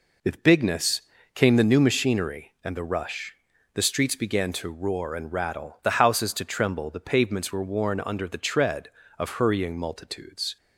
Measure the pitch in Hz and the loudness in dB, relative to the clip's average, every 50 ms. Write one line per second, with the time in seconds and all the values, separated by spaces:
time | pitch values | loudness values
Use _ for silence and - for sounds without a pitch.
0 | _ _ _ _ _ 101 - _ _ 156 170 156 127 92 82 82 - - - - | _ _ _ _ _ -4 -4 _ _ 6 6 6 4 -2 -2 -2 -2 -2 -2 -4
1 | _ _ _ _ _ _ _ - 139 123 120 117 113 107 127 143 143 127 - - | _ _ _ _ _ _ _ 4 4 6 6 6 6 6 6 6 6 4 2 2
2 | - 135 120 101 90 76 73 73 - _ _ _ _ 95 90 87 87 82 92 82 | 0 0 0 0 -2 -4 -6 -10 -14 _ _ _ _ -8 -8 -6 -6 -4 -4 -4
3 | 73 - - - - - - _ _ _ _ _ _ _ _ 101 98 - - - | -4 -8 -10 -12 -12 -14 -16 _ _ _ _ _ _ _ _ -2 -2 0 0 0
4 | 135 131 - - 117 101 107 101 95 92 87 - - 87 80 82 92 101 95 90 | -2 -2 -2 -6 -4 -2 0 0 0 0 -4 -6 -8 -10 -8 -4 -4 -2 -2 -2
5 | 87 78 80 85 80 78 87 90 87 85 78 73 76 78 - _ _ 110 - - | -4 -6 -6 -8 -8 -6 -4 -4 -4 -4 -6 -8 -12 -14 -16 _ _ -2 4 6
6 | 123 117 113 - 113 101 - - 92 - - - 113 98 92 80 76 78 - 92 | 6 6 6 2 -2 -4 -4 -6 -8 -8 -2 -2 0 0 0 -4 -6 -8 -8 -10
7 | _ - - 127 123 98 104 95 90 - - 95 95 95 98 107 107 104 101 95 | _ 0 2 2 2 2 0 -4 -4 -4 -4 -6 -4 -2 -2 0 0 0 -2 -2
8 | - - 104 95 95 87 - 82 - - - 151 143 110 78 71 - - _ _ | -4 -4 -4 -4 -6 -6 -8 -8 -8 -2 0 2 2 2 -2 -6 -10 -16 _ _
9 | _ _ _ - 87 - - - 123 113 104 98 92 85 85 85 85 80 78 - | _ _ _ -8 -6 -6 -2 0 2 2 2 2 -2 -4 -4 -6 -6 -6 -8 -10
10 | - _ - - - - - - - - - _ _ _ _ | -14 _ -14 -14 -14 -18 -10 -8 -8 -8 -8 _ _ _ _